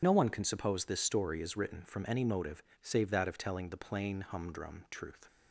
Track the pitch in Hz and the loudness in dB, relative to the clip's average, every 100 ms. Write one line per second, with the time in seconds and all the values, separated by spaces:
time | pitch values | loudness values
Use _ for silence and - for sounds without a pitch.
0 | 175 196 120 - 98 104 107 92 - 95 | 8 8 6 2 -2 0 0 0 -2 -2
1 | - 107 90 80 82 104 101 82 85 104 | 2 2 2 -2 -4 -2 -4 -4 -8 -6
2 | 98 117 120 98 78 78 _ - - 117 | -2 0 2 0 -2 -8 _ -20 0 2
3 | 101 101 92 - 101 92 90 90 - 101 | 4 2 2 -2 -4 -2 -4 -8 -4 -2
4 | 101 98 95 92 85 82 80 78 - - | -2 -4 -6 -6 -6 -8 -10 -12 -14 -12
5 | 78 - - _ _ | -12 -14 -20 _ _